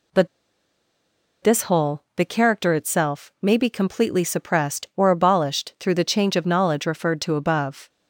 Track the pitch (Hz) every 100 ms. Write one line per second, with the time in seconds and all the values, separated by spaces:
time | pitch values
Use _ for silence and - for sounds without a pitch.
0 | _ 190 175 _ _ _ _ _ _ _
1 | _ _ _ _ 214 233 - 170 147 147
2 | _ - 180 - 233 208 180 156 - 185
3 | 151 143 - _ 190 233 240 - 190 -
4 | 226 180 170 165 - 170 143 - - -
5 | 196 170 180 196 143 147 - _ 196 175
6 | 165 214 202 185 165 175 185 147 170 156
7 | 170 160 - 151 147 160 139 - - _